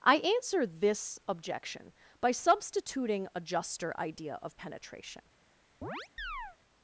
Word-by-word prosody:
I 255 Hz, -, +11 dB
answer 395 Hz, -, +3 dB
this 205 Hz, +3 st, +1 dB
objection 175 Hz, -5 st, -5 dB, 0.3 s
by 245 Hz, +1 st, +6 dB
substituting 255 Hz, -, +2 dB
a 180 Hz, -, -3 dB
juster 170 Hz, 0 st, -2 dB
idea 155 Hz, -1 st, -5 dB
of -, -, -10 dB
penetration. -, -, -12 dB
215 Hz, 95 wpm, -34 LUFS, -, 0.3 s, I